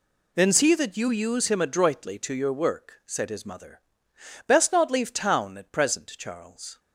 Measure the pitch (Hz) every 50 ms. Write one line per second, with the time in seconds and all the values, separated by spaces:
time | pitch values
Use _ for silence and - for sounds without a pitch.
0 | _ _ _ _ _ _ _ 175 180 196 190 - 277 311 339 320 294 214 - 214
1 | 233 254 240 208 214 226 233 247 - - 214 190 165 139 131 175 180 160 135 -
2 | - 98 98 101 - - 135 127 135 139 135 135 165 139 92 - _ - - _
3 | _ - - - 113 95 107 95 - 101 90 92 87 76 - _ _ _ _ _
4 | _ _ _ _ - - - - - - 247 320 330 - - 349 320 269 262 262
5 | 233 - _ - - 208 175 131 104 98 95 98 98 _ - 156 143 123 - -
6 | 76 - - _ - 107 87 87 85 87 87 - - - - _ _ _